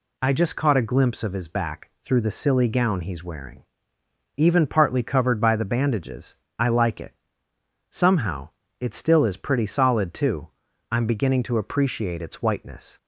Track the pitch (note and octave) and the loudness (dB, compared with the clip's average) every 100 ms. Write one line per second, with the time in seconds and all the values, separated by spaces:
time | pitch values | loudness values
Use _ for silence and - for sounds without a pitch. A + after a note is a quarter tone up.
0 | _ _ C3 C3+ E3+ - D#3 C3+ A2+ B2+ | _ _ -2 2 0 0 2 2 2 2
1 | B2+ - G#2 F#2+ E2+ G2+ D#2+ D2+ - _ | 2 0 -4 -4 -6 -4 -4 -8 -16 _
2 | - B2 G#2+ - D3 C3 B2 A#2+ A#2+ F#2+ | 0 0 2 0 0 2 2 2 0 0
3 | E2+ E2+ F2 D#2 C2 C2+ _ _ _ _ | -4 -6 -8 -10 -10 -16 _ _ _ _
4 | _ _ _ - E3 E3+ D3+ D#3 D3+ B2+ | _ _ _ 0 2 4 2 2 2 2
5 | A#2 C3+ B2 A2+ A2+ A2 G2+ A#2+ C#3+ A2+ | 0 0 2 2 2 0 0 0 0 -2
6 | C2 B1+ - - _ - A#2+ A#2 A#2 - | -6 -12 -14 -20 _ -4 0 2 0 -2
7 | - _ _ _ _ _ _ _ _ - | -14 _ _ _ _ _ _ _ _ 0
8 | F3+ F#3 G#2+ C#2 C#2 _ _ _ A#2+ - | 2 2 0 -4 -10 _ _ _ -6 -2
9 | - E3 A#2 F2 - C3 G#2+ - C3 A#2 | 2 4 4 -2 -2 -2 0 2 2 2
10 | F#2 - C#3+ D#2+ D2 _ _ _ _ A#2 | -2 -2 -2 -2 -8 _ _ _ _ -2
11 | A2+ A2 C3+ C3 A#2+ A#2 - - C#3 - | 0 0 2 0 0 -2 -2 -2 -2 -2
12 | G2 E2+ D#2+ - A2+ A2 - C2+ - - | -4 -4 -8 -2 -2 -2 -6 -14 -16 -20